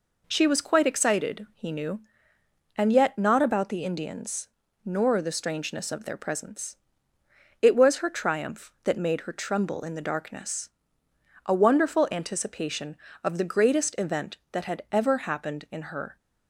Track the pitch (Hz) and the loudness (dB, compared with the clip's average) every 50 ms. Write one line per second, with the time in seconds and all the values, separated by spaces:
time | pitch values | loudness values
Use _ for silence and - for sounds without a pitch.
0 | _ _ _ _ _ _ - - 311 302 285 - - - - 320 302 269 - - | _ _ _ _ _ _ 0 2 4 4 4 0 0 2 2 4 4 2 0 2
1 | - 240 214 185 - - - - 214 _ _ _ - 165 156 151 151 156 185 220 | 2 2 2 2 0 -4 -6 -8 -14 _ _ _ -8 -6 -4 -4 -4 -4 -6 -8
2 | - _ _ _ _ _ _ _ _ _ _ _ _ _ _ - 208 220 226 254 | -10 _ _ _ _ _ _ _ _ _ _ _ _ _ _ 2 2 6 6 6
3 | 269 - - - 202 208 226 269 285 240 226 202 196 196 208 180 - 185 180 160 | 6 4 2 0 2 4 4 4 4 2 2 0 0 -2 -4 -6 -4 -4 -4 -4
4 | 156 - - - - - - - - _ _ _ _ _ _ _ _ 196 180 190 | -6 -8 -8 -10 -10 -8 -10 -10 -10 _ _ _ _ _ _ _ _ -6 -2 0
5 | 220 254 240 196 160 165 156 - - 170 156 156 151 - - - - - 156 - | 2 2 2 0 -2 -2 -6 -4 -6 -4 -6 -4 -6 -6 -8 -8 -8 -8 -8 -8
6 | - - - - - - 156 156 - - 208 - - - - _ _ _ _ _ | -8 -10 -10 -8 -6 -6 -6 -6 -8 -12 -14 -12 -14 -14 -14 _ _ _ _ _
7 | _ _ _ _ _ _ _ _ _ _ _ _ - 240 - 233 262 277 277 - | _ _ _ _ _ _ _ _ _ _ _ _ 6 6 8 8 6 6 6 2
8 | 339 339 339 - - 175 156 156 147 - - - - - _ _ _ 202 - - | -4 -6 -6 -2 -2 -2 -2 -2 -6 -8 -10 -12 -16 -20 _ _ _ -2 -2 0
9 | 175 165 165 160 - - 170 - - - 196 196 196 - - 170 - 165 160 160 | 0 -2 -2 -2 -4 -10 -10 -10 -6 -4 0 0 0 -2 -4 -8 -8 -8 -10 -8
10 | 147 156 156 156 156 - - - - - - - - - _ _ _ _ _ _ | -6 -4 -6 -6 -6 -10 -16 -12 -10 -8 -8 -8 -10 -12 _ _ _ _ _ _
11 | _ _ _ _ _ _ _ - _ - 190 185 208 226 269 294 330 294 - 320 | _ _ _ _ _ _ _ -10 _ -2 4 6 8 8 8 6 4 2 2 2
12 | 302 - 196 175 165 - 196 - - - - - 160 151 - - 147 151 156 _ | 2 2 0 -6 -6 -6 -6 -6 -6 -8 -6 -6 -6 -6 -6 -8 -8 -10 -12 _
13 | - - - - - - 170 170 185 175 - 202 208 240 277 302 302 - - - | -20 -20 -20 -6 -4 -4 -2 -2 -4 0 4 4 4 6 4 2 0 -2 -4 -4
14 | 196 156 165 151 147 - - _ _ _ - 180 175 180 170 - - _ - 214 | -2 -2 -2 -4 -4 -6 -14 _ _ _ -8 -6 -4 -4 -8 -8 -6 _ 0 2
15 | 226 269 269 254 - 170 151 151 - 151 147 147 - _ - 160 156 - 165 143 | 2 2 0 0 -2 -4 -6 -4 -4 -6 -8 -8 -10 _ -12 -12 -10 -8 -8 -8
16 | - - - _ _ _ _ _ _ | -10 -10 -14 _ _ _ _ _ _